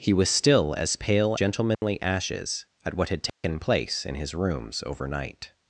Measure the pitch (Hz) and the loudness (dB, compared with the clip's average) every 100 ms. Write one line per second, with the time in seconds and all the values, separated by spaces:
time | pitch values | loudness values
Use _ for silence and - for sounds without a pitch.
0 | - 95 92 - 143 135 76 - - - | 4 4 4 4 6 6 4 -2 -2 -2
1 | - 104 107 110 98 101 113 110 107 98 | 2 2 2 2 0 2 0 2 0 -2
2 | 90 95 - 101 90 - - _ 82 80 | 0 -2 -2 -6 -6 -8 -10 _ -6 -2
3 | 87 90 - _ 90 78 - 98 58 - | -2 -2 -4 _ -4 -4 0 0 0 -6
4 | - 71 73 80 95 71 55 - - 71 | -6 -6 -6 -2 0 -2 -6 -10 -8 -6
5 | 67 71 65 - - _ | -6 -6 -6 -12 -20 _